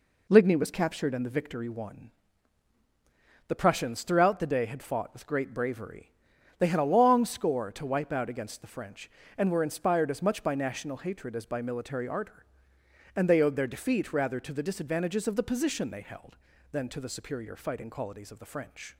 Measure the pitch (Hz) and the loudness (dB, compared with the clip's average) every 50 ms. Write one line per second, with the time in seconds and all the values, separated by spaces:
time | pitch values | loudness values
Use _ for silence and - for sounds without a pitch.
0 | _ _ _ _ _ _ 185 220 185 185 175 147 - - - - 165 160 - - | _ _ _ _ _ _ 8 8 10 10 4 4 2 0 0 -2 -2 -2 -2 -2
1 | - 143 127 123 123 123 120 147 143 - - 120 117 117 113 113 110 98 - - | -4 -2 -2 -2 -4 -2 -4 -4 -6 -4 -8 -8 -6 -6 -8 -8 -10 -10 -12 -16
2 | - 113 _ _ _ _ _ _ _ _ _ _ _ _ _ _ _ _ _ _ | -20 -20 _ _ _ _ _ _ _ _ _ _ _ _ _ _ _ _ _ _
3 | _ _ _ _ _ _ _ _ _ _ 127 - - 185 156 - 160 123 117 - | _ _ _ _ _ _ _ _ _ _ -6 4 4 4 4 4 -4 -4 -6 -8
4 | - - 180 170 175 196 208 - 170 143 139 127 117 107 139 135 - - 131 113 | -2 2 6 6 6 6 4 0 -2 0 0 0 0 -2 -4 -12 -8 -4 -4 -4
5 | - - - - - - 147 139 135 - 117 - 123 131 123 113 107 - - - | -4 -6 -12 -20 -8 -4 -2 -2 -2 -2 -4 -4 -4 -4 -4 -6 -10 -12 -12 -16
6 | - _ _ _ _ _ _ _ _ _ _ _ 185 170 175 165 143 143 170 226 | -18 _ _ _ _ _ _ _ _ _ _ _ 0 2 4 2 2 4 6 8
7 | 247 247 254 240 233 - - - - 170 139 123 110 98 - - 156 131 131 143 | 8 8 8 6 4 0 -2 -2 0 0 0 0 -2 -6 -8 -10 -4 -2 -2 -2
8 | 151 - 156 131 123 107 123 123 110 107 - - - - - 131 110 98 101 - | -2 -2 -2 -2 -2 -4 -6 -8 -8 -10 -12 -16 -18 -14 -12 -12 -12 -12 -14 -18
9 | - - _ - - - - - 196 190 170 170 160 151 - - - 190 175 170 | -20 -20 _ -20 -20 -16 -2 0 2 2 4 2 0 0 -4 -2 0 2 4 4
10 | 160 139 139 - 180 202 214 - - 156 143 139 139 131 127 - - 147 135 - | 2 0 0 0 0 0 0 0 -2 -2 -2 0 -2 -4 -4 -6 -8 -10 -10 -6
11 | - 180 196 - - 127 110 117 110 _ 123 120 120 123 123 120 120 - 143 127 | -6 -8 -8 -6 -10 -8 -8 -8 -6 _ -6 -6 -4 -4 -6 -6 -6 -6 -6 -6
12 | 123 123 143 190 214 - - - _ _ _ _ _ _ _ _ _ _ _ _ | -4 -4 -4 -6 -6 -8 -12 -20 _ _ _ _ _ _ _ _ _ _ _ _
13 | - - _ 196 185 175 175 160 147 147 139 139 135 123 139 - - 254 254 208 | -20 -8 _ 0 4 6 6 6 6 4 2 0 -2 -2 -4 -4 0 0 0 0
14 | 151 - - 147 139 127 131 127 - - 143 139 147 185 190 - 160 131 160 165 | 0 0 0 0 0 0 -2 -6 -6 -6 -6 -4 -4 -4 -4 -6 -4 -2 -2 -2
15 | 180 175 175 214 202 233 202 233 226 - 247 240 311 294 - - 180 113 98 104 | -2 -2 -2 -2 -2 0 -2 -2 -2 -2 -2 -2 0 -2 -2 -2 -6 -6 -6 -10
16 | 98 - - - - - - - _ _ _ _ _ _ - 147 127 120 - 147 | -12 -12 -14 -16 -16 -20 -20 -20 _ _ _ _ _ _ -6 -6 -6 -4 -8 -8
17 | 131 117 - - - - 147 123 113 104 98 - - - 131 113 - 113 - - | -8 -8 -10 -10 -8 -8 -8 -8 -8 -10 -14 -8 -6 -6 -6 -6 -8 -12 -8 -8
18 | 123 101 104 107 104 - 110 - - - - 147 113 - _ - - - - | -8 -8 -8 -14 -14 -16 -16 -18 -18 -10 -10 -10 -10 -10 _ -18 -18 -18 -16